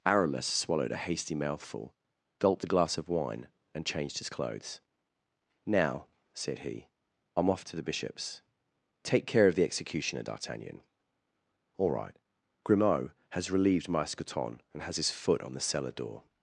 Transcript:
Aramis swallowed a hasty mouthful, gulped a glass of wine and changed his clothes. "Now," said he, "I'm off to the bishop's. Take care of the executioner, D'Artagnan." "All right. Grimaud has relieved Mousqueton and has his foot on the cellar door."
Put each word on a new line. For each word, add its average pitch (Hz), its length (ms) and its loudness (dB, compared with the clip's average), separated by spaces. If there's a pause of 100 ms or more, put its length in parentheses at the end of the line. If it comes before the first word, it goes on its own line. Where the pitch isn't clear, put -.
Aramis 85 420 4
swallowed 71 440 0
a - 140 -4
hasty 82 300 -4
mouthful, 71 580 -6 (460)
gulped 98 260 4
a 92 40 -6
glass 87 300 4
of 80 120 -8
wine 67 400 -2 (260)
and 80 100 -6
changed 73 340 -4
his - 100 -8
clothes. - 500 -6 (840)
"Now," 80 420 2 (260)
said - 260 -6
he, 58 280 -8 (480)
"I'm 87 140 4
off 92 160 0
to - 100 -12
the 76 140 -4
bishop's. - 520 -8 (640)
Take - 240 2
care 107 200 6
of 87 80 6
the 90 80 4
executioner, - 600 -4
D'Artagnan." 53 600 -10 (960)
"All 92 140 2
right. 52 240 -4 (480)
Grimaud 98 480 4 (200)
has 90 200 -4
relieved 95 380 4
Mousqueton 69 720 -4 (120)
and 73 100 -10
has - 140 -8
his 78 140 -2
foot - 300 2
on 65 120 -10
the 65 60 -8
cellar 65 320 -2
door." 55 320 -8 (200)